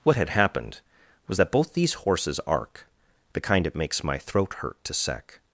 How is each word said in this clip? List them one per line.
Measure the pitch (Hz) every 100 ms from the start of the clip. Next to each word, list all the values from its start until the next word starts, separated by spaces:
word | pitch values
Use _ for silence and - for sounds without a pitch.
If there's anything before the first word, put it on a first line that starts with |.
What | -
had | 131 80
happened | 107 101 - 57 - _ _ _ _ -
was | 95
that | 92
both | 131 160
these | - 175
horses | - - 87 - 71 -
arc | 76 57 - - _ _ _ _
the | -
kind | - 98 78
it | 80
makes | 78 -
my | 76 69
throat | - 101 95 -
hurt | 62 -
to | -
sec. | - - 60 - - _